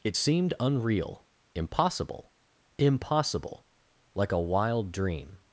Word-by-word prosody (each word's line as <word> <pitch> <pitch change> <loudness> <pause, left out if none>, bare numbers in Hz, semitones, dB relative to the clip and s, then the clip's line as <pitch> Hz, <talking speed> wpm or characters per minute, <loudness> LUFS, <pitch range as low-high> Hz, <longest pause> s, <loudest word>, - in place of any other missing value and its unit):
It 110 - 0
seemed 170 +4 +3
unreal, 115 -8 0 0.3
impossible 80 -1 -1 0.5
impossible, 140 +2 +1 0.5
like 100 0 0
a 85 - +2
wild 100 +3 +1
dream. 95 -1 -4
110 Hz, 100 wpm, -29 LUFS, 95-135 Hz, 0.5 s, seemed